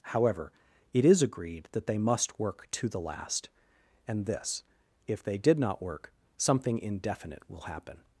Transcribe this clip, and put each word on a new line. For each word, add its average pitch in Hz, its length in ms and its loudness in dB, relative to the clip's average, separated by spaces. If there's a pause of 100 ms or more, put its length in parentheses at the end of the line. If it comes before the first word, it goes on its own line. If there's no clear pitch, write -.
However, 107 500 0 (420)
it 127 120 4
is 180 160 8
agreed 85 500 -4
that 110 160 -4
they 107 100 0
must 113 420 0
'work' 104 320 -4
to - 180 -4
the 101 100 -4
last, - 500 -6 (580)
and 107 180 -4
this - 380 -6 (440)
if 107 160 -4
they 101 140 -2
did 151 200 6
not 117 240 0
work, 87 320 -8 (240)
something 131 420 2
indefinite 98 720 -6
will 90 120 -12
happen. 78 400 -12 (180)